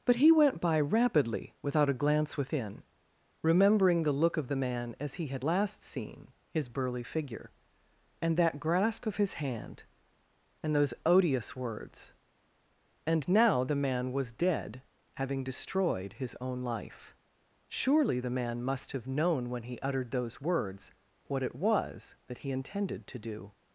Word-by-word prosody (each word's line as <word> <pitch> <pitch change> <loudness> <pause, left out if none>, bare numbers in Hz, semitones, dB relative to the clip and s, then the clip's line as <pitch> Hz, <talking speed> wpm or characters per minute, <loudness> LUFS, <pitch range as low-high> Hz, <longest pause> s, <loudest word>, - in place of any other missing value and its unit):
But 245 - +5
he 305 +6 +9
went 300 -4 +6
by 165 -3 +2
rapidly 150 - +2
without 145 0 +2
a 135 -3 0
glance 150 +1 +2
within, 135 -7 -3 0.6
remembering 185 0 +5
the 150 - +2
look 160 +4 +2
of 155 -5 -2
the 140 - -1
man 125 -3 -2
as 145 -1 -5
he 170 -4 -4
had 135 0 -5
last 190 +7 0
seen - - -8 0.2
his 155 -6 -2
burly 125 -1 -3
figure, 130 -1 -6 0.7
and 165 -1 +2
that 165 -4 +2
grasp 190 +10 +1
of 215 - -2
his 205 -2 +1
hand, 130 -7 -6 0.8
and 155 -1 0
those 145 -4 +3
odious 165 - +4
words. 120 -4 -7 0.9
And 160 -2 +1
now 205 - +5
the 145 +3 -1
man 130 -2 -1
was 135 -3 -2
dead, 130 - -1 0.3
having 135 0 -3
destroyed 130 - -2
his 130 -3 -6
own 125 0 -4
life. 120 -3 -7 0.5
Surely 270 - +3
the 125 0 -3
man 120 -1 -2
must 135 +1 -2
have 130 -2 -6
known 140 -3 +1
when 120 -2 -5
he 125 0 -8
uttered 135 -2 -2
those 125 -1 -3
words 110 - -2 0.4
what - - -1
it - - -4
was - - -1
that 125 - -9
he 135 - -4
intended 190 +10 -4
to 125 - -7
do! 105 -3 -9
140 Hz, 160 wpm, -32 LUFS, 125-170 Hz, 0.9 s, he